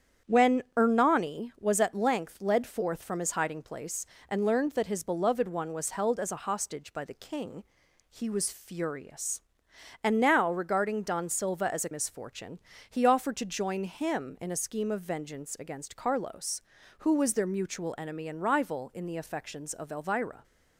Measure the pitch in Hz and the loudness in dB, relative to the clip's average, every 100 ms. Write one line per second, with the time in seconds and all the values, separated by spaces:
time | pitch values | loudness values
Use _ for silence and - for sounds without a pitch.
0 | _ _ - 233 247 254 - - 226 226 | _ _ 4 6 8 6 2 4 4 6
1 | 269 311 156 156 233 _ 208 202 214 202 | 6 4 0 -6 -12 _ 0 4 2 4
2 | 240 233 165 - 196 220 247 - 180 165 | 2 2 -2 -4 2 2 2 -2 -2 -2
3 | - 175 170 - 156 156 - 135 143 - | -4 -4 -2 0 -2 -4 -10 -10 -8 -8
4 | - - - 202 208 233 294 254 202 196 | -10 -18 -4 0 2 2 2 0 -2 -2
5 | 160 170 202 247 185 170 160 160 151 - | -2 2 2 2 0 -2 -4 -4 -4 0
6 | 214 240 190 165 - 202 - 147 147 - | 0 0 -2 -4 -4 -4 -4 -8 -10 -10
7 | 143 - - 302 - 156 - _ _ _ | -10 -12 -10 -8 -8 -10 -16 _ _ _
8 | _ - 233 202 - - - 175 165 143 | _ -8 -4 -2 -2 -6 -12 -4 -4 -4
9 | - - - - _ _ _ - - - | -12 -8 -6 -6 _ _ _ -20 -20 -4
10 | 220 220 254 311 175 175 175 196 208 214 | 2 4 6 6 4 0 0 2 2 -2
11 | 196 170 175 - 196 180 196 165 160 151 | -2 -2 -2 -2 -2 0 0 0 -4 -4
12 | - - 113 - 98 165 _ - - 254 | -6 -8 -12 -12 -14 -14 _ -20 -8 4
13 | 247 262 277 233 202 - 190 190 190 - | 6 6 2 -4 -6 -2 -2 -2 -4 -4
14 | 320 269 131 - 180 175 - 226 214 208 | -2 -2 -4 -8 -6 -4 -4 -2 -2 -2
15 | 175 160 151 147 143 - 160 139 - - | -4 -6 -6 -10 -10 -10 -10 -10 -12 -4
16 | 240 269 170 - - - _ _ - - | 0 0 -2 -8 -6 -8 _ _ -20 -2
17 | 311 302 277 220 185 196 190 - 165 - | 2 4 4 2 0 -2 -4 -4 -6 -6
18 | 156 156 156 156 202 285 208 147 131 - | -8 -8 -8 -2 2 2 2 -4 -6 -8
19 | 175 165 - 156 - 147 151 - 147 151 | -6 -6 -6 -8 -8 -10 -10 -10 -8 -6
20 | 156 214 220 - _ _ _ | -2 -2 -2 -10 _ _ _